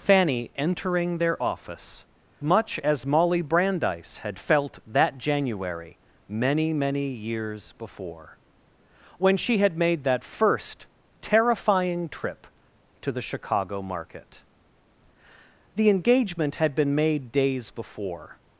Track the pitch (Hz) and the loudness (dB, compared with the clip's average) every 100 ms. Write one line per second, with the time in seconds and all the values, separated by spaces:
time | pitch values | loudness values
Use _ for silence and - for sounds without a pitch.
0 | - 196 175 123 120 - 156 175 190 175 | 4 4 4 0 -4 -4 -2 -2 -2 -2
1 | 175 170 170 - 120 87 - 85 - - | -2 0 -2 0 -4 -4 -10 -12 -10 -14
2 | - _ _ _ 147 190 220 - 147 143 | -18 _ _ _ 2 2 2 -4 -2 -2
3 | 139 151 175 175 147 165 196 185 110 85 | 0 2 2 0 2 2 2 0 -2 -4
4 | - - 107 95 - 151 143 - - 120 | -10 -10 -8 -10 2 2 2 -12 -2 2
5 | 151 135 143 147 135 104 92 85 85 - | 2 0 -2 0 0 -2 -4 -6 -10 -18
6 | _ _ - 107 127 151 160 156 139 139 | _ _ -8 -2 0 2 0 0 -2 -2
7 | 139 120 107 113 110 107 - - 110 - | -4 -6 -6 -4 -4 -8 -14 -16 -14 -10
8 | 92 82 80 - _ _ _ _ _ _ | -10 -12 -18 -20 _ _ _ _ _ _
9 | - - 190 190 - 220 202 165 170 170 | -20 2 2 4 2 4 2 2 0 2
10 | 131 127 - - 214 120 - - - _ | 0 -2 -4 2 2 2 -4 -16 -20 _
11 | _ _ - 214 240 233 - 190 180 175 | _ _ 2 4 4 2 2 2 2 -2
12 | 170 - 101 80 - _ _ _ _ _ | -6 -6 -8 -8 -20 _ _ _ _ _
13 | - 123 - 135 - 107 95 101 95 87 | -6 -4 -6 -8 0 0 0 -6 -4 -6
14 | 82 78 - - _ _ _ _ _ _ | -8 -16 -18 -20 _ _ _ _ _ _
15 | _ _ - - - _ _ 196 214 190 | _ _ -20 -20 -20 _ _ 2 4 4
16 | 196 254 208 170 147 - 156 139 143 143 | 4 4 2 -2 -2 0 0 2 2 2
17 | 160 151 123 139 135 131 113 - 107 - | 2 0 0 0 2 0 -6 -10 -10 -6
18 | 98 82 78 - _ | -6 -6 -12 -20 _